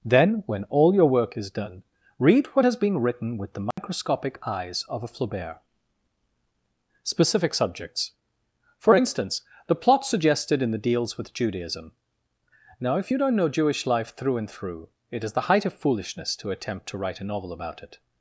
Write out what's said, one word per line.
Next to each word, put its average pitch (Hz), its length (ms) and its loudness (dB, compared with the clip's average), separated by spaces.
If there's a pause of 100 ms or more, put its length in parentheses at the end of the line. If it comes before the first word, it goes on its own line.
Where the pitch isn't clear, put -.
Then, 165 440 6
when 101 180 -4
all 156 300 6
your 180 120 6
work 123 300 2
is 101 140 -8
done, 92 320 -8 (340)
read 208 300 6
what 254 180 2
has 240 140 4
been 202 220 0
written 120 380 -2
with 98 180 -8
the 101 120 -6
microscopic - 800 -4
eyes 92 420 -6
of 117 140 -6
a 120 60 -10
Flaubert. 95 500 -6 (1400)
Specific - 500 0
Subjects - 600 -4 (680)
For 208 160 6
instance, - 460 0 (260)
the 165 80 2
plot 262 320 2
suggested 151 560 0
in 117 80 0
the 110 80 -2
deals 120 380 -2
with 110 160 -12
Judaism. 85 600 -4 (840)
Now, 127 180 0
if 196 140 -4
you 262 80 0
don't 262 200 2
know 175 120 4
Jewish 147 380 0
life 117 280 0
through 131 220 0
and 107 120 -4
through, 82 400 -10 (220)
it 113 140 -6
is 107 80 -4
the - 160 -2
height 202 160 0
of 180 80 -2
foolishness - 640 -4
to 104 140 -8
attempt 95 360 -8
to - 100 -10
write 95 240 -6
a 95 40 -8
novel 98 260 -6
about 85 320 -10
it. - 160 -20 (220)